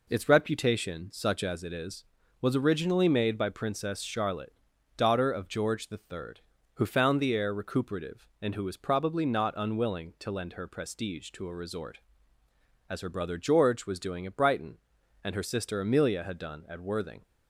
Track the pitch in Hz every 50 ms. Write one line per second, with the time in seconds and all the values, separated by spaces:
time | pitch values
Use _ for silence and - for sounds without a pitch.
0 | _ _ - 107 - - 143 151 147 - 151 - - 123 117 110 - 98 85 82
1 | 90 104 - - - 110 98 - 101 92 87 82 87 87 87 85 80 98 - -
2 | _ _ _ _ _ _ _ _ - 127 127 139 131 151 160 156 165 180 180 185
3 | 185 175 147 120 113 113 110 107 107 104 101 - 110 110 104 - - 101 98 -
4 | - - - 117 104 98 92 78 67 - _ _ _ _ _ _ _ _ _ -
5 | 117 110 117 120 131 135 - 101 90 - - 113 107 110 113 107 - _ 107 104
6 | _ _ 90 85 69 57 57 - _ _ _ _ _ _ _ - 120 - - 131
7 | 127 135 143 143 139 131 117 107 104 101 101 101 98 - - 131 123 - 104 92
8 | 78 65 - - - _ _ _ 104 104 98 104 101 92 85 - - - 139 139
9 | 156 160 160 165 160 139 117 107 110 107 - 104 104 107 110 107 120 113 95 85
10 | 82 85 - _ - 110 98 95 90 87 - - 90 80 - - 85 - - -
11 | 113 101 90 76 - - - - 98 87 87 87 85 85 90 87 78 60 - -
12 | _ _ _ _ _ _ _ _ _ _ _ _ _ _ _ _ _ _ 95 87
13 | - 90 87 95 87 85 87 85 - - 147 165 147 123 120 - - 101 95 87
14 | - 95 90 87 92 95 - - 139 139 135 69 76 80 - _ _ _ _ _
15 | _ _ _ _ - 101 92 101 92 - - 117 - - 107 101 95 104 123 147
16 | 151 123 101 87 85 95 90 85 90 80 76 73 - - 85 85 90 95 104 107
17 | 98 78 55 50 50 _ _ _ _